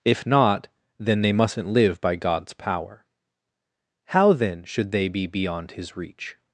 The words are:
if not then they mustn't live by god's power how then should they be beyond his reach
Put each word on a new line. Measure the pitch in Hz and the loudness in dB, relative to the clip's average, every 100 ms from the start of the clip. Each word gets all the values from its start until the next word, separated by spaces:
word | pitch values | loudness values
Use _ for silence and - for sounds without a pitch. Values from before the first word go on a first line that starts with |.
if | 113 117 | 2 0
not | 120 143 117 101 - _ _ _ | 2 4 4 2 -6 _ _ _
then | 107 107 | -2 2
they | 104 | 2
mustn't | 104 110 - 95 | 2 0 -2 -2
live | 113 104 85 | 2 2 2
by | 92 | -4
god's | 87 90 82 - | -2 -2 -4 -6
power | - - 90 87 113 _ _ _ _ _ _ _ _ _ _ | -10 -6 -6 -8 -16 _ _ _ _ _ _ _ _ _ _
how | _ 185 202 | _ 4 4
then | 156 107 85 | 4 0 -4
should | - - 101 | -6 -6 -2
they | 104 95 | -2 -2
be | 98 92 | -2 -4
beyond | 98 92 85 85 | -4 -4 -4 -10
his | - 90 - | -12 -12 -10
reach | 85 - - - _ | -12 -12 -18 -18 _